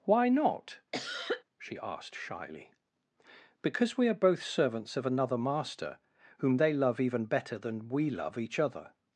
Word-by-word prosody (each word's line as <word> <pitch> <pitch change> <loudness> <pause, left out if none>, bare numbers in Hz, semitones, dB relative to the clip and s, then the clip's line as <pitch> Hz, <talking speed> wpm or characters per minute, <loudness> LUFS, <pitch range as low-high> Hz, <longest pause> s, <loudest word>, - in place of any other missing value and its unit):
"Why 240 +5 +6
not?" 270 +4 +2 0.8
she - - -10
asked - - -9
shyly. - - -10 0.9
"Because 240 +1 +1
we 250 -2 +5
are 225 - +4
both 185 -4 +4
servants 115 -2 0
of - - -2
another 130 -1 +1
Master, 140 +3 -3 0.4
whom 130 -2 +4
they 155 +3 +5
love 130 -4 +2
even 125 -3 +1
better 115 +2 -1
than 110 0 -7
we 145 +4 +1
love 125 - -5
each 115 -1 -4
other." - - -1
130 Hz, 150 wpm, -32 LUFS, 120-175 Hz, 0.9 s, Why